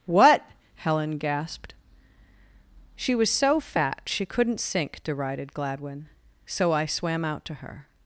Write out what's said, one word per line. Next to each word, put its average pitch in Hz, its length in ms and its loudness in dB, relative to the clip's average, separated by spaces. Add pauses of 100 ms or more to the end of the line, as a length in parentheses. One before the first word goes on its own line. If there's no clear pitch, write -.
"What!" 214 380 6 (340)
Helen 156 420 0
gasped. 147 560 -4 (1200)
"She - 180 -2
was 226 160 4
so 285 300 4
fat 151 480 -2
she - 180 -4
couldn't 233 340 0
sink," - 440 -4
derided 139 500 -4
Gladwin, 143 560 -6 (380)
"so 175 240 0
I 156 160 0
swam 165 360 -4
out 156 220 -6
to - 100 -10
her." - 320 -14 (180)